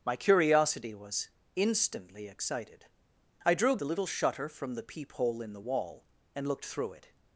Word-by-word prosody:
My 125 Hz, -, -1 dB
curiosity 155 Hz, -, +5 dB
was 100 Hz, -1 st, -4 dB, 0.3 s
instantly 185 Hz, -, +1 dB
excited. 100 Hz, -, -6 dB, 0.6 s
I 175 Hz, -, +6 dB
drew 255 Hz, +7 st, +4 dB
the -, -, -4 dB
little 170 Hz, +6 st, -1 dB
shutter 150 Hz, -, 0 dB
from 135 Hz, -5 st, -7 dB
the -, -, -6 dB
peephole 120 Hz, -6 st, -4 dB
in 105 Hz, -2 st, -10 dB
the 100 Hz, -, -12 dB
wall, 110 Hz, -6 st, -5 dB, 0.3 s
and 140 Hz, 0 st, -4 dB
looked 140 Hz, -1 st, -3 dB
through -, -, -4 dB
it. -, -, -22 dB
140 Hz, 165 wpm, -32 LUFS, 110-170 Hz, 0.6 s, I